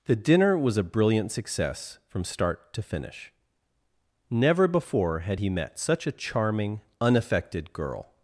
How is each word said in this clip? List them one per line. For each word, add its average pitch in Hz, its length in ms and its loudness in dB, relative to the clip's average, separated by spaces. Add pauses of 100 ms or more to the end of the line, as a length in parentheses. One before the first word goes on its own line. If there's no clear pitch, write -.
The 127 100 2
dinner 175 420 4
was 123 200 0
a 104 60 2
brilliant 107 480 2
success - 760 -6
from 92 160 -6
start - 500 -4
to - 80 -6
finish. - 500 -10 (1000)
Never 156 360 4
before 104 520 0
had 95 220 -4
he 101 100 0
met 85 280 -4
such - 300 -2
a 143 40 -4
charming, 107 680 -2 (220)
unaffected 107 720 0
girl. 65 500 -8